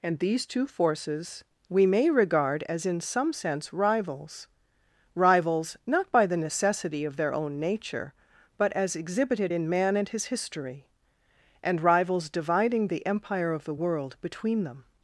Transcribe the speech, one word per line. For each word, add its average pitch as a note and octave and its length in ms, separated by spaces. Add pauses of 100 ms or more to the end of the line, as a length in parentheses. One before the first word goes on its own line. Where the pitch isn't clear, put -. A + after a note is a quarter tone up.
And E3 160
these G#3+ 260
two B3+ 220
forces D#3 760 (240)
we F#3+ 180
may A3 240
regard D#3 580
as E3 160
in F3+ 160
some C#4+ 320
sense D#3 400
rivals, F3 760 (680)
rivals E3+ 640 (100)
not E4+ 240
by A3+ 160
the F3 100
necessity D#3+ 680
of C#3+ 120
their D3+ 160
own D3 280
nature, D#3+ 540 (440)
but G#3 160
as F#3+ 220
exhibited F#3 580
in E3+ 180
man F#3+ 280
and G3+ 120
his G#3+ 180
history, C#3 600 (760)
and E3+ 180
rivals F3 480
dividing G3+ 580
the E3+ 180
empire F#3+ 480
of D3+ 120
the D#3 100
world D3 480
between A3 420
them. C3 220 (180)